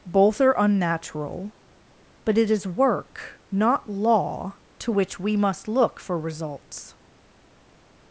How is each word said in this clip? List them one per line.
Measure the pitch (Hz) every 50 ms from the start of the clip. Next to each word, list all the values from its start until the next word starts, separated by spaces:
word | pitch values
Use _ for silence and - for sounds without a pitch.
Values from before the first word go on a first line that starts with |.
| _
Both | 185 170 196 196 208 214 -
are | 269 262 254
unnatural, | - 208 208 202 190 180 170 165 165 - - - 151 147 - - 170 190 208 - _ _ _ _ _ _ _ _ _ _ _ _ _ _
but | 226 208
it | 214 226 202
is | 220 202 -
work, | 190 170 202 269 254 196 151 - - - - - - - - _ _
not | 196 196 214 226 269 - - -
law, | 202 196 208 226 233 196 151 156 - - - 208 - _ _ _ _ _
to | - -
which | 214 196 190 - - -
we | 180 214 214
must | 202 202 196 180 - -
look | 214 220 262 240 - - -
for | - - 180
results. | 165 151 165 156 151 160 151 143 - _ _ - - - - - _ _ _ _ _ _ _ _ _ _ _ _ _ _ _ _ _ _ _ _ _ _ _